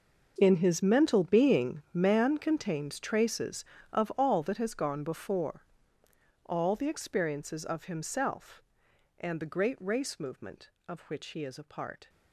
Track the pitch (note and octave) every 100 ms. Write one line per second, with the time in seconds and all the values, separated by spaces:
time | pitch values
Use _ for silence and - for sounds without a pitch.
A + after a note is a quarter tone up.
0 | _ _ _ - F#3+ F#3 F3+ E3 F#3+ B3
1 | D#4 G#3+ E3 G#3+ C#4 E3 B2 D3+ _ F3
2 | F#3+ A3 B3 D4+ - D#4 - D3 D3 -
3 | - G#3+ A3+ - A2+ - - - - -
4 | G#3+ - C4+ F#3+ D3+ G#3 A3+ - D3 C#3+
5 | D3 D#3+ - F#3+ D3+ - _ _ _ _
6 | _ _ _ _ - E3+ E3+ A3 C#4+ D#4
7 | - G3 E3 D3 - D#3+ - D#3+ - D#3+
8 | D#3 - C4 - - - _ _ _ _
9 | _ _ F3 E3 D#3 F3 G#3 C4+ F#3 A#3+
10 | C#4 - C#3 A#2+ G2 - - _ - E3+
11 | - D3 - E3 C#3 C3 D3 - C#3+ -
12 | - _ _